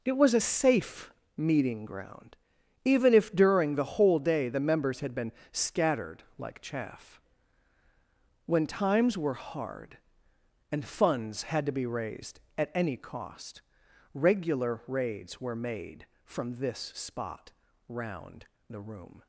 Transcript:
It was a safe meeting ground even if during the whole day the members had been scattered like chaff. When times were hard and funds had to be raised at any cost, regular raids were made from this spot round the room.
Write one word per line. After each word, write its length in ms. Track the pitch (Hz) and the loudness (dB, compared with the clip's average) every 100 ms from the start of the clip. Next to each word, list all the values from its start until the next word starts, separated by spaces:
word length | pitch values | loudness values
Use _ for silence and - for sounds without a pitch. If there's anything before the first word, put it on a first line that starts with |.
It 120 | - 262 | -2 6
was 160 | 285 | 6
a 80 | 226 | 6
safe 720 | - - 262 240 - - - _ _ - | 2 4 6 6 2 -14 -18 _ _ -4
meeting 480 | 156 151 131 110 | 2 4 2 -2
ground 500 | 107 98 95 - - - _ _ _ _ | -8 -10 -12 -18 -20 -20 _ _ _ _
even 280 | 254 269 254 | 2 6 8
if 220 | 226 - | 8 6
during 400 | 170 190 196 151 | 4 6 6 2
the 80 | 143 | 0
whole 360 | 135 - 202 160 | -4 4 4 4
day 300 | 151 160 123 | 2 0 0
the 100 | 135 | -2
members 420 | 147 160 139 127 | 0 0 0 -4
had 120 | 139 | -6
been 180 | 123 117 - - | -6 -6 -8 -12
scattered 720 | - - - 160 131 82 80 - - | -6 -4 0 0 0 -6 -12 -20 -14
like 240 | - - | -14 -12
chaff. 600 | - 139 104 - - - _ _ _ _ _ _ _ _ _ _ _ _ | -12 -10 -10 -14 -20 -20 _ _ _ _ _ _ _ _ _ _ _ _
When 200 | - 165 | -2 0
times 520 | 156 - 196 208 240 196 | 0 -2 0 2 2 0
were 180 | 147 | -4
hard 640 | 123 - 151 104 101 - - _ _ _ _ _ _ _ | -4 -10 -10 -10 -10 -16 -20 _ _ _ _ _ _ _
and 140 | 147 | -6
funds 580 | 117 - 190 131 110 107 | -6 2 2 2 -4 -10
had 220 | - 160 | -4 -2
to 60 | 143 | -2
be 140 | 135 | -4
raised 540 | 123 117 110 - - - _ - | -4 -4 -6 -8 -14 -20 _ -4
at 140 | 151 | -2
any 240 | 180 175 123 | 0 -2 -2
cost, 640 | - 131 87 65 - - _ _ _ _ _ | -10 -12 -12 -14 -18 -18 _ _ _ _ _
regular 680 | 139 160 202 165 139 120 113 - | 2 2 2 0 -2 -2 -4 -6
raids 520 | 131 123 101 92 - | -4 -4 -6 -12 -10
were 160 | 127 | -8
made 500 | 117 120 107 85 80 - _ | -6 -6 -6 -10 -14 -20 _
from 300 | _ - 123 | _ -8 -6
this 360 | 120 131 - - | -4 -6 -6 -12
spot 560 | - - - 95 78 - _ _ _ - | -12 -12 -8 -8 -10 -16 _ _ _ -12
round 580 | 120 117 90 90 87 - _ _ | -8 -8 -10 -14 -20 -20 _ _
the 100 | 110 | -14
room. 380 | 101 104 87 - | -12 -14 -16 -18